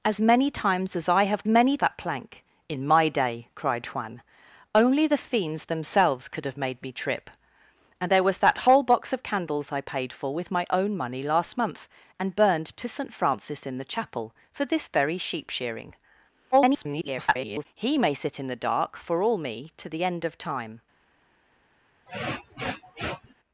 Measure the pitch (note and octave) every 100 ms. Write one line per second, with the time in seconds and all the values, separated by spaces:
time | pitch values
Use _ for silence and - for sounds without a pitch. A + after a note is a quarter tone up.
0 | G#3+ G#3+ A3 A#3+ C#4 - G#3 F#3 F#3+ -
1 | - F3+ G3 G#3 G#3+ A3+ B3+ C#4+ F3+ -
2 | F3 C3+ A2 - _ _ _ C#3+ C#3 D#3
3 | D#3+ C#3+ B2+ A#2 A#2 - C#3+ A#2+ - C3+
4 | A2 A#2+ _ _ - - _ G#3+ B3 C#4
5 | D4+ D4 - A#3 D#3+ D#3 - D#3+ D#3 G3+
6 | F3 B2+ - - C#3 C3+ C3 B2+ C3 -
7 | - A#2+ - _ _ _ _ _ _ _
8 | F3 F#3+ F#3+ F#3 G3 - B3+ C4+ B3 A#3+
9 | - B3 - G3+ E3 D3 C#3+ C#3 - C#3+
10 | B2+ - C#3 D3+ F3+ F3+ F3 F#3 G3+ G3
11 | A#2+ B2+ C#3+ D#3+ E3+ - A3 - - -
12 | _ _ F#3+ F#3+ G#3 D#3+ D#3 - A#3 -
13 | C#4 - E3 A#2+ - D3 C#3 B2+ C3+ -
14 | - A#2+ A2+ _ _ - C#4 A3 - D#3
15 | C#3+ F3+ - E3 - - B2 A2+ F2+ -
16 | _ _ _ _ _ C4 B3+ C#4+ D3 C#3+
17 | C#3+ B2+ - B2+ A#2+ A2 - _ A#3 D4+
18 | F3 C#3+ D3 - C3+ B2 A#2+ A#2+ - -
19 | - E3+ G#3+ G#3+ C#3 A2+ D#3 - E3+ D#3+
20 | F3+ E3+ E3 - E3+ C3+ A2+ A2 _ _
21 | _ _ _ _ _ _ _ _ _ _
22 | - - - - - - - - - -
23 | - - - _ _